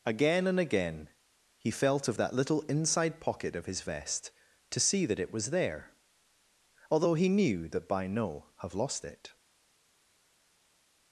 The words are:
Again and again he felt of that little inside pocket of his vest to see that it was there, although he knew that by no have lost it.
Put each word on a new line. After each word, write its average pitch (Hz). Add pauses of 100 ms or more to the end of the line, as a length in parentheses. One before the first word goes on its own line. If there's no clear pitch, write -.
Again 151
and 185
again 87 (500)
he 120
felt 139
of 107
that 101
little 143
inside 160
pocket 95
of 85
his 92
vest - (400)
to -
see 190
that 101
it 90
was 110
there, 107 (920)
although 165
he 180
knew 120
that 87
by 95
no 95 (100)
have -
lost 113
it. - (1800)